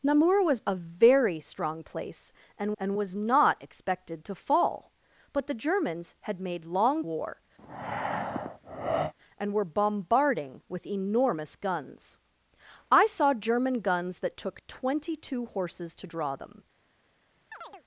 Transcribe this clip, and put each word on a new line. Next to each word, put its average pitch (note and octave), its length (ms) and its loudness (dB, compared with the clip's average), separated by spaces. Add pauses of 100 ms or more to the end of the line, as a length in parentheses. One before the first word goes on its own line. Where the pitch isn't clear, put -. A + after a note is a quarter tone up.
Namur D#4 380 6
was D#4 240 2
a G3 100 0
very F#3 640 4
strong D#3+ 440 -4
place - 480 -8 (260)
and G#3 200 -2
and G3 200 -2
was G3 200 -2
not G#3+ 460 4
expected - 640 -6
to G3 100 -8
fall; - 560 0 (400)
but F#3 160 -4
the A#3+ 120 -4
Germans C#4 540 -2 (140)
had F#3+ 120 -6
made F3 320 -6
long B3 300 2
war, D#3+ 400 -6 (2000)
and G3+ 160 -4
were G3+ 240 -2
bombarding G#3 960 0
with F3+ 160 -6
enormous G3 680 0
guns C#3+ 600 -6 (760)
I D#4+ 140 8
saw C#4+ 300 4
German A#3+ 460 0
guns F3+ 400 0
that - 180 -4
took - 280 -8
twenty D4 500 -4
two B3 280 -6
horses F3 520 -4
to - 100 -12
draw D#3+ 320 -4
them. - 260 -18 (1200)